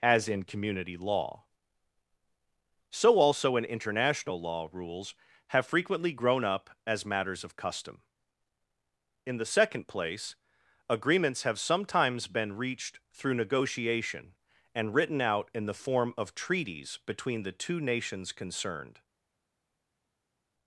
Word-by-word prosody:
As 115 -2 +7
in 100 -3 -1
community 95 -2 -4
law 100 +3 -2 1.5
so - - +8
also 135 -2 +6
in 120 - +3
international 115 - 0
law 85 -1 -4
rules 90 +1 -9 0.4
have 130 -1 +4
frequently 170 +3 +1
grown 125 -2 +3
up 95 -1 -1
as 110 -2 -1
matters 95 -2 -2
of - - -13
custom. - - -7 1.2
In 125 -1 -4
the 115 - -3
second 220 - +3
place - - -5 0.5
agreements 150 -10 +3
have 110 -2 0
sometimes 165 - +2
been 105 -3 -2
reached 130 +2 -5
through 135 -2 -1
negotiation 115 0 0 0.4
and 110 -2 -1
written 150 -1 +3
out 105 -4 +2
in 110 -3 -4
the 105 - -2
form 120 +3 0
of - - -5
treaties 145 - -3
between 115 -4 -4
the 95 -1 -6
two 175 - -3
nations 120 - -2
concerned. 90 -2 -7
115 Hz, 120 wpm, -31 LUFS, 100-130 Hz, 1.5 s, so